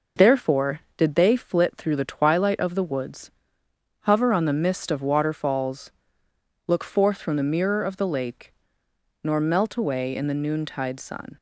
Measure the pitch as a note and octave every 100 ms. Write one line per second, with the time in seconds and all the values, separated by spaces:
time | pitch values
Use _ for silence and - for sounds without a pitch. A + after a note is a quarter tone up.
0 | _ - G3+ C4+ - C#3 C#3 D3+ _ -
1 | D#3+ D3 F#3+ B3 - F3 F3 - D#3+ C#3+
2 | C3+ - D3+ E3+ G3+ G3+ F3+ F3 F3 C3+
3 | C3 C#3+ - _ _ _ _ _ _ _
4 | - G#3+ B3 G3 D#3+ C#3+ F3 F#3 - C#3+
5 | C3+ D3 D#3 D#3 C#3+ C3+ C3 C3+ - _
6 | _ _ _ _ _ _ - E3+ - -
7 | G3+ G3+ - D3 C#3 E3 F#3+ G#3 G3 F#3+
8 | G3 C#3 B2 - - _ _ _ _ _
9 | _ _ D#3 D3+ D#3 E3+ G#3+ - F3+ C3
10 | B2+ C3+ D3 C#3+ D3 D#3 D#3 - C3 C3
11 | - - - -